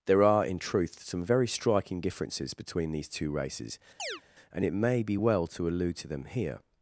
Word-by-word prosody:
There 95 +1 +8
are 105 0 +8
in 95 - -2
truth - - -1
some 90 -1 -4
very 120 +6 +4
striking 95 -4 +1
differences 65 -5 -4
between 80 -3 -4
these 75 -2 -4
two 75 - -4
races, 75 -3 -5 0.8
and - - -3
it - - +1
may 120 +3 +3
be 105 -1 -1
well 105 -4 +3
to 85 0 -3
allude 85 0 -1
to 80 - -9
them 75 -4 -6
here. - - -4
90 Hz, 195 wpm, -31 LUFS, 80-105 Hz, 0.8 s, There